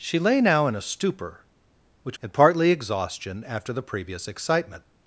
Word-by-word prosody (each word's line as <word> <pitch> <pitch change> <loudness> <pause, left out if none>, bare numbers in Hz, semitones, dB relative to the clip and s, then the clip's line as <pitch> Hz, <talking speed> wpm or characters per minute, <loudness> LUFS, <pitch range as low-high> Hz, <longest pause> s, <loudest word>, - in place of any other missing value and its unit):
She 170 - -1
lay 220 +10 +3
now 155 -10 +5
in 125 -6 -1
a 100 - -7
stupor, 85 - -5 0.6
which - - -10
and - - -11
partly 165 +4 +6
exhaustion 105 - -4
after 115 +1 -8
the 130 - -5
previous 90 -5 -9
excitement. 160 +11 -3
130 Hz, 165 wpm, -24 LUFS, -, 0.6 s, partly